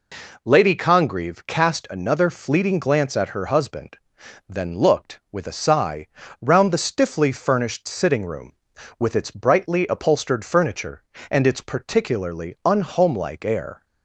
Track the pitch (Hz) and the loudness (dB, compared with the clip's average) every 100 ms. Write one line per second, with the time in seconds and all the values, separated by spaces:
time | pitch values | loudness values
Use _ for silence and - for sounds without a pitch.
0 | _ - - - 110 147 202 160 156 180 | _ -20 -20 -12 4 6 6 2 4 4
1 | 139 92 85 87 - - 165 151 - 95 | 4 -2 -6 -10 -8 0 0 -2 -10 -6
2 | 92 151 175 - - 151 196 185 131 147 | -2 0 0 -2 -2 0 0 -2 0 0
3 | 135 113 98 104 92 147 127 73 69 - | 0 -2 -2 -4 -2 -2 -2 -12 -14 -20
4 | _ _ - - _ 95 87 85 175 85 | _ _ -20 -20 _ -6 -6 2 2 2
5 | _ - _ 101 87 - - 151 90 76 | _ -20 _ -12 -10 -4 0 0 0 -8
6 | - - - - 120 175 196 165 - - | -14 -20 -20 -8 2 4 4 0 -4 0
7 | 269 - 147 127 - 127 117 - - - | 0 2 0 0 0 0 0 -6 -12 -2
8 | 180 127 90 73 64 _ _ - - _ | 0 0 -2 -10 -12 _ _ -20 -20 _
9 | 113 107 - 101 120 180 180 175 180 - | 0 0 -4 -2 2 2 2 -2 -2 -2
10 | - 147 - 123 - 175 156 - 80 69 | 0 0 0 -4 0 0 0 -4 -12 -14
11 | _ - - 139 131 127 - 127 - 226 | _ -20 -2 2 2 0 -8 -10 -2 -2
12 | 226 113 87 82 85 - 165 143 98 - | 0 -4 -4 -8 -10 -4 0 0 0 2
13 | 180 110 78 80 104 107 60 - _ _ | 2 2 -6 -6 -2 -2 -4 -14 _ _